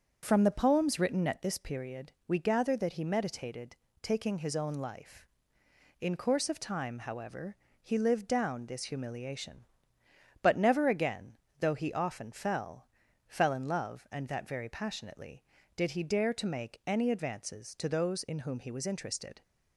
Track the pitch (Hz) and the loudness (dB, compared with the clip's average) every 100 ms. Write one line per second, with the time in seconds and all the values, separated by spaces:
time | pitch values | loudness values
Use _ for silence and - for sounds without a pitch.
0 | _ _ - 208 202 - 254 294 311 202 | _ _ 4 6 6 6 6 6 4 2
1 | 180 185 165 - 190 - - 135 127 131 | 2 2 0 0 -4 -4 -6 -6 -6 -10
2 | 135 _ - 175 214 226 247 254 175 - | -12 _ -2 2 4 4 4 2 0 0
3 | 160 208 208 - 123 117 120 - _ _ | 0 0 0 -6 -8 -8 -12 -16 _ _
4 | - 220 220 190 151 156 151 143 131 104 | -2 0 0 -2 -2 -2 -2 -4 -6 -8
5 | - - _ _ _ _ _ _ _ _ | -16 -20 _ _ _ _ _ _ _ _
6 | 175 175 - 277 - 311 - 180 123 120 | -4 0 2 2 2 -4 -4 -4 -4 -4
7 | 117 113 113 127 175 - _ _ - 226 | -6 -6 -8 -8 -10 -12 _ _ -2 2
8 | 226 233 196 247 196 123 120 131 - 139 | 4 2 2 0 0 -4 -6 -8 -6 -4
9 | 120 120 131 139 - - - _ _ _ | -4 -6 -8 -8 -10 -14 -20 _ _ _
10 | _ _ - _ 180 - 208 262 294 180 | _ _ -20 _ 4 8 6 6 4 4
11 | 151 95 104 113 _ _ 160 147 156 - | 0 -2 -12 -20 _ _ 0 2 -2 0
12 | 175 - 110 - 202 175 104 90 _ _ | -2 -4 -12 -4 -2 -2 -4 -12 _ _
13 | _ _ _ - 160 131 135 170 110 123 | _ _ _ 2 2 2 -2 -2 -2 -8
14 | - 143 135 139 - 131 117 - 208 - | -10 -8 -4 -6 -4 -6 -6 -6 -6 -6
15 | - - - - _ _ _ - 170 160 | -12 -12 -14 -16 _ _ _ -2 -2 0
16 | 160 208 220 233 202 139 117 - - 208 | 0 2 2 0 -2 -2 -6 -8 -2 2
17 | 240 214 151 104 - 107 113 - 156 156 | 2 0 -2 -4 -10 -10 -14 -4 0 2
18 | 175 185 - 160 135 127 127 123 185 196 | 2 0 -4 -4 -4 -6 -6 -6 -4 -4
19 | 107 - - - _ _ _ | -6 -8 -8 -16 _ _ _